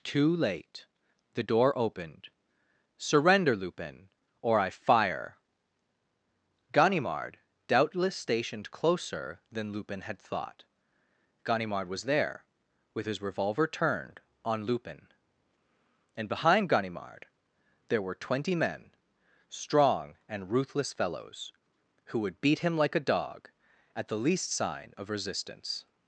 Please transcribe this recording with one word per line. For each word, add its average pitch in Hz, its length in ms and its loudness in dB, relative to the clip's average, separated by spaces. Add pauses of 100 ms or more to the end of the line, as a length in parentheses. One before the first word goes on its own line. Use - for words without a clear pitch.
Too 147 320 2
late! 110 520 -4 (480)
The 117 80 -2
door 117 360 4
opened. 95 520 -4 (680)
"Surrender, 156 600 4
Lupin, 87 520 -10 (320)
or 113 180 4
I 95 100 2
fire!" 90 720 2 (1300)
Ganimard, 127 680 2 (280)
doubtless 165 480 2
stationed 117 560 -4
closer 90 680 -2 (100)
than 107 220 -6
Lupin 98 300 -8
had 107 160 -10
thought, - 440 -8 (840)
Ganimard 107 440 -2
was 92 140 -6
there, 123 420 -2 (500)
with 110 120 -4
his 104 140 -4
revolver 101 460 0
turned 107 540 -4 (240)
on 110 200 -2
Lupin. 101 440 -4 (1040)
And 107 140 -6
behind 165 400 4
Ganimard 92 580 -2 (640)
there 113 120 2
were 92 140 -6
twenty 147 400 -2
men, 87 400 -4 (540)
strong 101 680 2 (120)
and 98 220 -6
ruthless 135 420 0
fellows, 71 580 -6 (560)
who 117 140 -4
would 98 200 -4
beat 147 180 4
him 170 180 0
like 147 180 2
a 151 140 0
dog 82 420 -2 (460)
at 113 100 -6
the 110 100 -4
least 151 360 0
sign 78 440 -6
of 101 120 -10
resistance. - 760 -6 (240)